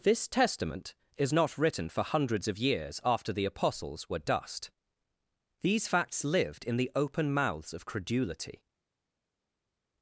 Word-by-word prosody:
This 215 +3 +4
Testament 230 - +1 0.2
is 140 -1 +1
not 160 -3 +3
written 155 - +2
for 80 - -2
hundreds 120 - 0
of 105 - -1
years 80 - 0
after - - +2
the 100 -1 -1
Apostles 100 - -2
were - - -2
dust. - - -3 0.9
These 205 +5 +2
facts 180 -5 +1
lived 80 - +1
in 120 0 -1
the 125 0 +1
open 140 +1 +1
mouths 90 - 0
of 85 +3 -10
credulity. 115 +5 -3
135 Hz, 140 wpm, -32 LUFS, 100-155 Hz, 0.9 s, This